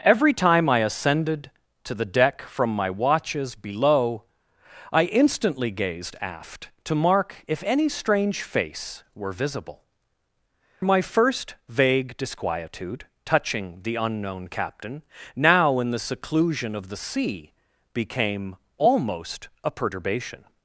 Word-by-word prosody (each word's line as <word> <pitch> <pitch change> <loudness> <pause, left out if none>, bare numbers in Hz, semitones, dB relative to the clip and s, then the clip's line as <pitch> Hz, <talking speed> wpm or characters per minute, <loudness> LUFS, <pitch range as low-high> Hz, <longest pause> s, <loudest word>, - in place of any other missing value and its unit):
Every 265 +9 +7
time 170 - +5
I 125 -3 +5
ascended 145 +6 0 0.3
to - - -6
the - - -4
deck - - +4
from 115 - -2
my 100 -3 -1
watches 135 +5 0
below, 115 +1 +1 0.7
I 160 +1 +5
instantly 185 - +2
gazed 90 -4 -5
aft - - -10 0.2
to 160 - -1
mark 180 +5 +2
if 155 +3 -3
any 280 +10 +2
strange 205 -8 0
face 75 -4 -4
were 100 -1 -7
visible; 140 +8 -6 1.0
my 190 0 +4
first 240 +6 +1
vague 130 +1 +2
disquietude 85 - -6 0.2
touching 95 -5 0
the 115 +4 -3
unknown 100 -5 -4
captain, 140 - -7 0.3
now 155 -1 +6
in 120 -1 -1
the 120 -2 -3
seclusion 145 -4 -1
of 100 -3 -8
the 105 - -9
sea, 100 - -5 0.4
became 105 -5 -3 0.2
almost - - +1
a - - -1
perturbation. - - -5
130 Hz, 120 wpm, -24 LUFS, 105-165 Hz, 1.0 s, Every